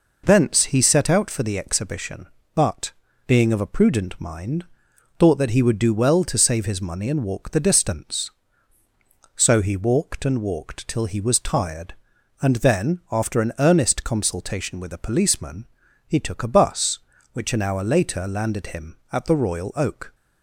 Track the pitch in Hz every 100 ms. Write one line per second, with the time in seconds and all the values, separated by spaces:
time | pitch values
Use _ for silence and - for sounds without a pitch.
0 | _ _ - 202 135 - - 135 - 151
1 | 135 185 - - 107 98 - - 98 90
2 | - - - _ _ - 135 - - _
3 | _ _ - 123 113 110 101 - 220 120
4 | 90 - 85 80 95 160 - _ _ _
5 | _ _ 170 135 135 120 120 107 117 107
6 | 123 175 175 110 - 117 107 90 92 87
7 | 107 156 101 98 - 156 147 180 - 80
8 | - - - _ _ _ _ _ _ _
9 | _ _ _ - - 113 101 98 110 127
10 | - - 139 127 104 80 - - - 117
11 | 113 101 104 127 - 147 87 80 85 -
12 | _ _ _ _ 139 120 139 98 117 180
13 | _ 113 - 123 110 - 147 175 117 -
14 | - 110 - 90 - 101 - 90 90 85
15 | - 127 101 - 71 82 - _ _ _
16 | _ 151 - 92 117 190 175 - - -
17 | _ _ _ 127 107 113 98 95 101 160
18 | 175 - 95 98 113 104 - 85 80 -
19 | _ 131 - 160 110 85 92 - 127 -
20 | - _ _ _